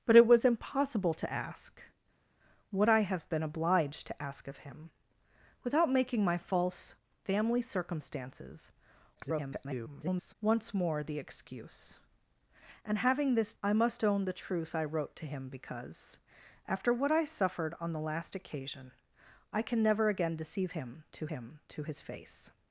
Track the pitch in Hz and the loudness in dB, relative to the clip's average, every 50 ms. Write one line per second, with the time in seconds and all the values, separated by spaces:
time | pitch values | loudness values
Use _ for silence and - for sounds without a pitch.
0 | _ - 226 233 233 220 240 233 - 240 240 - - - - 277 285 269 - 214 | _ 12 10 10 12 12 8 8 8 4 4 2 -4 -4 0 0 0 0 0 0
1 | 175 170 160 - - - 135 123 117 160 156 - - - _ - - - _ _ | 0 0 0 0 -4 -4 -4 -4 -6 -6 -8 -8 -10 -10 _ -16 -20 -20 _ _
2 | _ _ _ _ _ _ _ _ _ _ _ _ _ _ 202 190 208 214 220 220 | _ _ _ _ _ _ _ _ _ _ _ _ _ _ 0 2 4 6 6 4
3 | 214 170 190 165 - _ 180 156 160 151 151 160 160 170 185 180 151 143 143 - | 4 0 -2 -4 -2 _ -2 -2 -2 -2 -2 -2 2 4 4 4 2 0 -4 -10
4 | - - - - 147 139 139 - - 139 139 - - 143 127 147 156 165 _ _ | -8 -10 -8 -8 -8 -8 -8 -10 -12 -12 -14 -12 -14 -16 -14 -14 -16 -18 _ _
5 | _ _ _ _ _ _ _ _ - - _ _ _ 247 247 311 339 254 262 262 | _ _ _ _ _ _ _ _ -20 -20 _ _ _ 0 4 4 4 4 4 2
6 | 254 254 247 220 202 180 170 175 - - 190 180 175 180 - - - - - _ | 2 2 2 2 2 2 2 0 -2 0 0 2 2 0 -2 -4 -10 -10 -12 _
7 | _ _ _ _ _ - 190 208 214 226 240 247 233 - - 190 170 - 180 156 | _ _ _ _ _ -2 0 0 2 2 0 0 -2 -2 -2 -4 -2 -2 -4 -6
8 | - - - 135 127 131 - - 135 131 143 156 - - _ _ _ - - - | -6 -6 -8 -8 -8 -8 -10 -12 -12 -12 -12 -14 -14 -16 _ _ _ -20 -20 -20
9 | - _ _ _ - 135 160 151 147 135 127 - - 139 139 123 113 151 143 131 | -20 _ _ _ -4 -4 -2 -2 -2 -4 -8 -8 -6 -4 -6 -4 -6 -8 -10 -6
10 | - 180 185 180 - - - _ 214 214 226 226 - - - 190 180 170 156 151 | -4 -2 -2 -2 -4 -6 -10 _ 0 2 2 2 0 -2 -2 0 0 0 0 -2
11 | 147 147 151 151 - - - - - - 139 120 - - - - - - - - | -2 -4 -6 -6 -6 -8 -10 -12 -10 -10 -12 -12 -12 -14 -14 -14 -14 -14 -14 -18
12 | _ _ _ _ _ _ _ _ _ _ _ - - - - - _ 214 214 196 | _ _ _ _ _ _ _ _ _ _ _ -20 -20 -20 -20 -14 _ -2 -2 2
13 | 233 254 262 262 294 277 247 226 214 - - _ - 202 208 220 226 240 - - | 2 2 2 4 2 2 4 2 2 0 -4 _ 0 2 4 4 4 2 2 2
14 | 226 208 202 202 196 185 180 - - - 185 170 160 - - 160 156 147 156 156 | 2 2 4 2 0 -2 -4 -6 -4 -2 -2 -2 -2 -2 -2 -2 -2 0 -2 -2
15 | 147 - _ - 160 139 147 135 135 127 135 127 - - 131 120 - - 160 - | -2 -4 _ -10 -8 -6 -6 -6 -8 -8 -10 -12 -10 -10 -10 -8 -8 -10 -10 -10
16 | - - - - _ _ - - - - - - _ - 190 - - 247 240 233 | -10 -12 -14 -16 _ _ -20 -20 -20 -20 -20 -18 _ -4 -4 0 2 0 2 2
17 | 269 285 311 320 320 294 - - 196 180 - - 160 156 - - 170 170 160 156 | 2 2 2 2 2 0 0 2 2 2 2 -2 -4 -4 -4 -4 -4 -4 -2 -2
18 | 156 156 151 165 165 - - 185 - - - 139 135 - - 139 131 127 - _ | -2 -2 -4 -4 -4 -6 -8 -8 -8 -6 -8 -6 -6 -8 -10 -12 -14 -18 -20 _
19 | _ _ _ _ - - - - _ _ - 208 233 - 240 226 220 220 214 208 | _ _ _ _ -20 -20 -20 -20 _ _ -4 -4 -2 0 0 2 4 4 4 4
20 | 220 214 196 - 170 165 165 156 156 - - 196 185 175 - 165 131 120 123 160 | 4 2 2 2 0 0 0 -2 -4 -4 -2 -2 -2 -2 -2 -6 -6 -6 -10 -14
21 | - _ - - 156 147 156 127 117 110 156 147 _ - - - 147 156 147 - | -16 _ -8 -8 -6 -6 -4 -6 -8 -10 -14 -18 _ -12 -10 -8 -6 -6 -6 -8
22 | - - - - - - - - - - _ _ _ _ | -8 -10 -12 -12 -12 -12 -12 -10 -12 -12 _ _ _ _